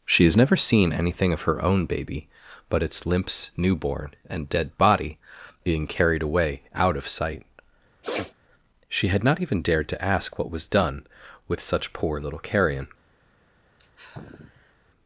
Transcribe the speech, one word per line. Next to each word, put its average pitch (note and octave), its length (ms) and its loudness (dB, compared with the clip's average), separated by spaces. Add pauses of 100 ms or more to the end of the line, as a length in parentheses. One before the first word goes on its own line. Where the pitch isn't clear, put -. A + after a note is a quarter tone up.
She - 200 4
has E2 100 6
never C3+ 200 6
seen G2+ 360 4
anything F2 400 0
of E2 120 -4
her - 200 0
own F#2 220 2
baby - 420 -8 (440)
but E2 100 0
its - 240 -4
limps - 500 0
newborn D2+ 560 -2 (160)
and D2+ 220 -8
dead E2 300 -2
body - 400 2 (440)
being D#2+ 220 0
carried E2 380 2
away D2+ 380 -2 (120)
out F2 240 0
of C#2 100 -8
sight. D#2+ 380 -4 (1400)
She - 180 -2
had F#2+ 160 0
not D3 160 2
even G#2+ 220 -2
dared D#2+ 280 0
to - 140 -6
ask F#2+ 340 -2
what - 120 -4
was E2 180 -6
done E2 360 0 (440)
with E2+ 120 -2
such - 340 -4
poor D2 260 -4
little D2 200 -8
carrion. D2 480 0 (2250)